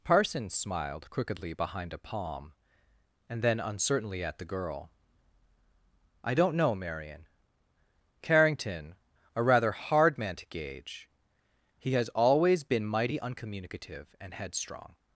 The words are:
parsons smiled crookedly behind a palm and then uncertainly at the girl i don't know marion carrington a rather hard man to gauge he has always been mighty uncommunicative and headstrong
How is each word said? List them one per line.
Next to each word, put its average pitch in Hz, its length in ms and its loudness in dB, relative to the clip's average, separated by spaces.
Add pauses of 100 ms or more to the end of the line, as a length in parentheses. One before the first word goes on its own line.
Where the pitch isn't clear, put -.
parsons 170 500 2
smiled 80 560 -6
crookedly 85 440 -6
behind 85 400 -6
a 87 40 -10
palm 76 560 -8 (760)
and 117 120 -6
then 113 180 2
uncertainly 104 640 -2
at 80 160 -6
the 87 60 -8
girl 85 460 -6 (1300)
i 120 100 -2
don't 160 220 4
know 151 200 2
marion 80 520 -8 (960)
carrington 117 720 2 (400)
a 120 80 0
rather 117 280 6
hard 156 460 4
man 101 180 -4
to - 120 -16
gauge 71 600 -10 (680)
he 131 140 -2
has 120 160 0
always 147 540 4
been 110 220 0
mighty 113 340 0
uncommunicative 98 1000 -10
and 95 140 -12
headstrong - 600 -8 (200)